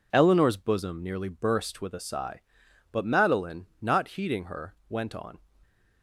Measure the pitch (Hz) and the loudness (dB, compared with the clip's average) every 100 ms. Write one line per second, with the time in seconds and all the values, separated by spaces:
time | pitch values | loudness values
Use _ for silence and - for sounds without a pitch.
0 | _ 127 165 180 143 101 - 104 92 82 | _ 6 8 8 4 2 -2 0 -2 -6
1 | 90 95 98 85 110 113 - - 98 90 | -6 -4 -6 -2 0 0 -4 -10 -10 -10
2 | - 69 65 - _ _ _ _ _ 113 | -8 -8 -8 -10 _ _ _ _ _ -4
3 | 104 160 208 117 87 82 95 _ 107 156 | 0 2 4 2 0 -10 -14 _ 0 0
4 | - - 196 110 85 - 85 _ _ 113 | -2 -8 -4 -4 -6 -10 -12 _ _ -6
5 | 113 - - - _ _ _ _ _ _ | -6 -8 -14 -18 _ _ _ _ _ _